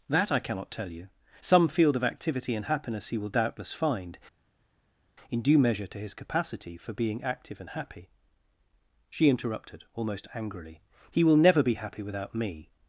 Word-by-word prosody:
"That - - +3
I - - +4
cannot - - -6
tell - - -6
you. 85 +3 -13 0.3
Some 180 -2 +6
field 155 -1 +4
of 125 - -2
activity 130 -1 -2
and 105 - -5
happiness 130 -9 -3
he 115 - -2
will 105 -1 -5
doubtless 115 +1 -1
find, 105 - -2 1.1
in 120 - -2
due 150 +4 +6
measure 115 -7 +3
to 100 - -12
his 105 -2 -8
capacity 85 -1 -5
for 110 - -10
being 110 +2 -2
active 125 -1 -6
and - - -13
happy." 90 +2 -10 1.0
She 155 -3 +4
interrupted, 120 -4 -3
almost 110 -3 -5
angrily: 90 -8 -9 0.3
"He 170 - +4
will 155 -2 +7
never 160 -1 +8
be 120 -3 +1
happy 105 -1 -9
without 100 0 -7
me." 95 -9 -5
115 Hz, 170 wpm, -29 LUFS, 100-140 Hz, 1.1 s, never